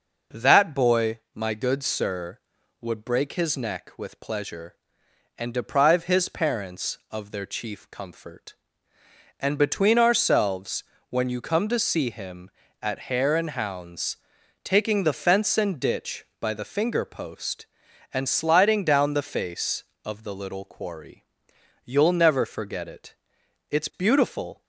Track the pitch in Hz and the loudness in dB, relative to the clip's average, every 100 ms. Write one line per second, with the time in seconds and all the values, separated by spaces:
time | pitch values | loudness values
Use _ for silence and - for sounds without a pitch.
0 | _ _ _ 123 123 175 202 143 123 117 | _ _ _ -2 6 6 6 2 4 4
1 | 113 113 _ 101 110 110 123 139 - - | 2 -2 _ -6 -4 -2 -2 -2 -2 -2
2 | 107 92 87 - _ _ _ _ 117 110 | -2 -2 -6 -12 _ _ _ _ -6 -4
3 | 113 123 143 - 165 139 117 92 - - | 0 0 0 -2 -4 -2 -4 -6 -10 -10
4 | 104 - - 107 104 85 85 _ _ _ | -10 -10 -6 -6 -6 -10 -12 _ _ _
5 | _ _ _ - 120 120 113 143 147 175 | _ _ _ -8 -4 -4 0 4 6 6
6 | 170 185 175 - 156 117 95 92 - - | 2 0 0 -2 -2 0 -6 -8 -10 -10
7 | _ 110 104 104 98 - 113 101 - - | _ -10 -6 -8 -6 -8 -8 -10 -12 -12
8 | 95 - 85 90 - _ _ _ _ _ | -12 -12 -16 -16 -20 _ _ _ _ _
9 | _ _ _ _ 139 147 143 - 196 233 | _ _ _ _ -4 0 0 2 4 6
10 | 233 233 - 135 104 95 98 - _ _ | 4 4 2 2 2 -2 -6 -10 _ _
11 | _ 127 127 123 - 165 208 233 - 170 | _ -2 -2 -4 -2 0 0 -2 -2 -2
12 | 127 113 95 90 90 _ _ _ 107 101 | -2 -4 -10 -10 -16 _ _ _ -6 -6
13 | - 127 139 160 165 131 107 92 87 87 | -4 0 2 0 -2 -4 -4 -6 -10 -8
14 | - - _ _ _ _ - 196 220 208 | -8 -10 _ _ _ _ 0 2 2 2
15 | 170 135 - 196 208 - 208 151 127 101 | 2 2 2 2 2 0 0 0 0 -2
16 | - - _ _ - 107 107 - 233 156 | -4 -12 _ _ -4 -4 -6 -4 -2 -2
17 | 101 - 87 85 - - - _ _ _ | -4 -8 -10 -8 -10 -10 -14 _ _ _
18 | _ 131 135 - 160 170 208 214 156 143 | _ -4 -2 -2 4 4 6 2 2 2
19 | 147 147 - 120 92 87 - - _ _ | 4 0 -2 -4 -4 -6 -6 -6 _ _
20 | 110 107 110 98 98 95 98 - 92 82 | -10 -8 -8 -6 -6 -8 -10 -10 -10 -8
21 | 78 - _ _ _ _ _ _ - 139 | -14 -20 _ _ _ _ _ _ 0 4
22 | 160 180 165 135 113 - 104 95 85 80 | 4 6 4 4 -2 -4 -6 -6 -8 -12
23 | - _ _ _ _ _ _ 151 - - | -20 _ _ _ _ _ _ -4 -4 -2
24 | 185 269 170 - 87 - | 2 4 2 -2 -8 -10